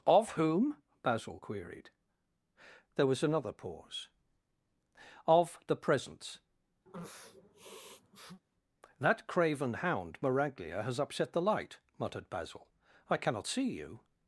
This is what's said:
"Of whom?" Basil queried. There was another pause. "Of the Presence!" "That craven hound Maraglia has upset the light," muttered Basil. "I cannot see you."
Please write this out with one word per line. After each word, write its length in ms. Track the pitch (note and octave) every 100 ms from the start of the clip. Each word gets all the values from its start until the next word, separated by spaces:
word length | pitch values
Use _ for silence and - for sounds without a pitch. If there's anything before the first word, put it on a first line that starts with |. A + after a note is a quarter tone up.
| -
"Of 240 | F3+ A3+
whom?" 500 | - D#3+ E3 C#4+ D4 _ _
Basil 360 | C3+ A2+ - F2
queried. 520 | - G#2 E2+ - - _ _ _ _ _ _ _ - - _
There 120 | - C#3
was 180 | C3
another 260 | D#3 D#3 A2
pause. 560 | - F#2 D#2+ - - - _ _ _ _ _ _ _ _ - - - -
"Of 320 | E3 E3+ - -
the 80 |
Presence!" 640 | D#3 - C#3 - - - - _ _ _ _ - B3+ - - - - - _ - - - - _ - - F#3 _ _ _ _ - _
"That 260 | C#3 A3+ -
craven 500 | F3+ E3 C#3 C3 G#2
hound 420 | F3 B2+ E2 D#2+
Maraglia 640 | C#3 C3 C#3+ B2+ E2 F2+
has 180 | G#2+ B2
upset 320 | C#3 - E3
the 100 | F3
light," 380 | F#3+ F#3 D#2+ - _ _
muttered 300 | A2+ G#2 F2+
Basil. 420 | F2+ E2 - - _ _ - -
"I 60 | D#3+
cannot 320 | D#3+ A2+
see 260 | - B3 C4
you." 260 | F2+ D2 A2 _ _